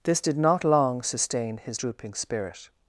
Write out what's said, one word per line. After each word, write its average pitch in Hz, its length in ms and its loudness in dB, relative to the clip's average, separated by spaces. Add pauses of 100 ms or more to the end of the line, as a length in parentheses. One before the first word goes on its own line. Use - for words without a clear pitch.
This 165 180 2
did 147 180 0
not 160 260 4
long 139 400 4
sustain 117 540 -2
his 113 220 -10
drooping 110 400 -8
spirit. - 540 -6 (200)